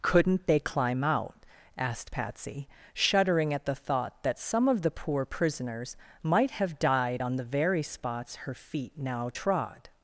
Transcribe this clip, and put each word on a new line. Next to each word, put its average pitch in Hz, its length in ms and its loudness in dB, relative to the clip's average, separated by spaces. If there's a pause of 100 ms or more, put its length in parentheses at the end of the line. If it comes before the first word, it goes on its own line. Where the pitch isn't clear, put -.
"Couldn't 180 460 4
they 151 120 4
climb 127 440 -2
out?" 139 320 0 (420)
asked - 360 -6
Patsy, 120 560 -8 (260)
shuddering 175 600 2
at 143 120 -4
the 139 100 -2
thought 123 380 -2 (100)
that 131 160 -2
some 240 280 2
of 247 140 2
the 160 100 2
poor 139 340 -2
prisoners 123 720 -4 (280)
might 196 280 4
have 180 280 -4
died 127 440 2
on 127 140 0
the 127 80 -2
very 147 400 0
spots 120 520 -8
her - 180 -8
feet - 440 -6
now 123 360 -4
trod. 156 560 -2 (140)